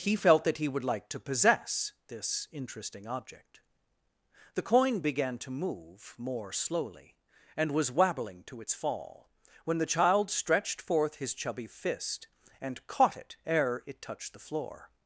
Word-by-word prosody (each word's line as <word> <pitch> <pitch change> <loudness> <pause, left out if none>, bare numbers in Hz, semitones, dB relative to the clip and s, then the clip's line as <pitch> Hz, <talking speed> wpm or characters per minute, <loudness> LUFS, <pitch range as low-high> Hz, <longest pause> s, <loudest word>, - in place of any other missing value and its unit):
He 205 +1 +2
felt 165 -6 +7
that 160 -2 +2
he 155 -1 0
would 140 -1 -3
like 130 - -2
to - - -5
possess 140 - +4 0.2
this 415 0 -3
interesting 120 - -9
object. 125 0 -10 0.9
The - - -1
coin 250 -1 +5
began 145 -5 -1
to 130 +2 -9
move 100 - -7
more 120 -5 -6
slowly, - - -3 0.4
and 155 -1 +1
was 150 -3 +2
wabbling 135 - +2
to 120 -3 -12
its 110 - -1
fall, - - -6 0.4
when 165 0 0
the 160 - 0
child 195 +4 +5
stretched 165 +5 +2
forth 155 -3 +1
his 135 -4 -3
chubby 120 -3 -6
fist - - -4 0.3
and 130 -2 -8
caught - - +4
it - - -15
ere 150 -6 +2
it 140 -1 -13
touched - - -9
the - - -17
floor. - - -7
145 Hz, 160 wpm, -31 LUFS, 125-165 Hz, 0.9 s, felt